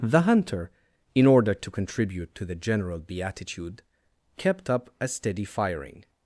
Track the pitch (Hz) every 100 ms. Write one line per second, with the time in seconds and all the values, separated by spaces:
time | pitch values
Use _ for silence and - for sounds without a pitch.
0 | 113 156 175 233 - 92 85 _ _ _
1 | _ 131 131 131 107 98 - - 95 -
2 | 107 90 82 - 90 85 113 107 92 85
3 | 82 90 92 - 92 - 85 107 _ _
4 | _ _ _ - 185 190 - 123 - _
5 | - - 110 95 98 - 98 82 69 -
6 | _ _